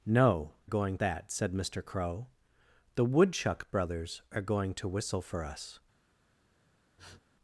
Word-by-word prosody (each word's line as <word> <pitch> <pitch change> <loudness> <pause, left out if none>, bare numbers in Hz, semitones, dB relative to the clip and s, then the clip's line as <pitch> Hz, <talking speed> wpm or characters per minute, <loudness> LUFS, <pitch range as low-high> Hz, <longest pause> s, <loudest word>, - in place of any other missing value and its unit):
"No 110 - +5
going 100 -2 -1
that!" - - -1
said - - -1
Mister 95 0 -3
Crow. 90 +7 -5 0.7
"The 125 - +4
Woodchuck 165 +9 +4
brothers 85 -3 -2
are 110 - -2
going 100 -1 0
to 100 - -5
whistle 100 0 -2
for 90 -1 -6
us." 75 0 -10
95 Hz, 120 wpm, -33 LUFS, 90-110 Hz, 0.7 s, No